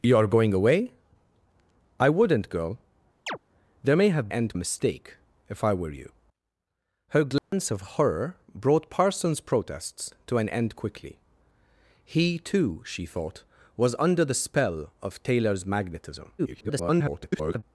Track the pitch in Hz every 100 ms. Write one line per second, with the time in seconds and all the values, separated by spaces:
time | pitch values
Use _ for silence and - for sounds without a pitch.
0 | 120 120 107 113 110 95 107 170 247 _
1 | _ _ _ _ _ _ _ _ _ _
2 | 135 165 226 127 95 87 82 113 _ _
3 | _ _ - - _ _ _ _ 127 156
4 | 208 156 104 117 113 90 82 - 123 73
5 | - - _ _ _ 98 110 95 82 69
6 | - _ _ _ _ _ _ _ _ _
7 | _ 151 143 127 _ 196 - 101 95 -
8 | 139 80 135 - _ - 123 156 - -
9 | 196 185 175 151 - 123 - 73 - -
10 | - _ - 120 110 117 113 - 107 -
11 | - - _ _ _ _ _ _ _ _
12 | _ 156 170 170 - 202 131 78 - -
13 | 82 90 78 - _ _ _ - 123 117
14 | 165 170 147 127 - 147 120 80 73 _
15 | 98 - - 123 110 98 92 101 95 82
16 | - - - - 147 - - 139 - 170
17 | 143 - - - 113 113 -